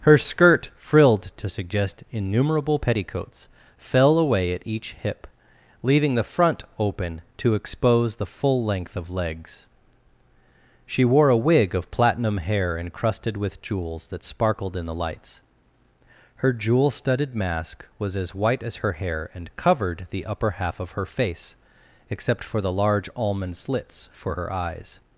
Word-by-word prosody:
Her 150 Hz, 0 st, +10 dB
skirt, 175 Hz, +2 st, +6 dB
frilled 140 Hz, -10 st, +6 dB
to 105 Hz, -, -6 dB
suggest 100 Hz, +2 st, -3 dB
innumerable 140 Hz, +9 st, +1 dB
petticoats, 115 Hz, -, -4 dB, 0.3 s
fell 135 Hz, +5 st, +5 dB
away 115 Hz, -, +2 dB
at 90 Hz, -, -6 dB
each 110 Hz, 0 st, -6 dB
hip, -, -, -6 dB, 0.6 s
leaving 140 Hz, +1 st, +4 dB
the 115 Hz, -, +2 dB
front 170 Hz, +6 st, +2 dB, 0.2 s
open 90 Hz, -6 st, -3 dB, 0.2 s
to 115 Hz, -3 st, +2 dB
expose 120 Hz, +1 st, +2 dB
the -, -, -5 dB
full 130 Hz, -4 st, 0 dB
length 95 Hz, -5 st, -3 dB
of 90 Hz, 0 st, -7 dB
legs. 80 Hz, -3 st, -7 dB, 1.2 s
She 130 Hz, -, +1 dB
wore 140 Hz, +4 st, +6 dB
a 120 Hz, -, +6 dB
wig 115 Hz, -, +4 dB
of 90 Hz, -1 st, -3 dB
platinum 115 Hz, -3 st, +2 dB
hair 90 Hz, -2 st, -1 dB
encrusted 105 Hz, +6 st, -3 dB
with 100 Hz, -1 st, -5 dB
jewels 85 Hz, -5 st, -6 dB
that -, -, -10 dB
sparkled 100 Hz, -5 st, -2 dB
in 85 Hz, -, -5 dB
the 80 Hz, -1 st, -7 dB
lights. 80 Hz, -2 st, -7 dB, 1.0 s
Her 130 Hz, 0 st, +2 dB
jewel 120 Hz, +5 st, +3 dB
studded 130 Hz, +2 st, -1 dB
mask 85 Hz, -6 st, -4 dB
was 100 Hz, -2 st, -4 dB
as 95 Hz, -1 st, -4 dB
white 115 Hz, +5 st, 0 dB
as 120 Hz, -, -5 dB
her 105 Hz, -3 st, -1 dB
hair 85 Hz, -4 st, -5 dB
and 85 Hz, -2 st, -13 dB
covered 95 Hz, -, +1 dB
the -, -, -6 dB
upper -, -, -2 dB
half -, -, -5 dB
of -, -, -8 dB
her -, -, -4 dB
face, -, -, -4 dB, 0.5 s
except -, -, -2 dB
for 110 Hz, -, -3 dB
the 95 Hz, -2 st, -2 dB
large 105 Hz, 0 st, +1 dB
almond 100 Hz, -6 st, -3 dB
slits -, -, -5 dB
for -, -, -6 dB
her 90 Hz, +3 st, -6 dB
eyes. 90 Hz, -3 st, -6 dB
105 Hz, 155 wpm, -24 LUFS, 90-125 Hz, 1.2 s, Her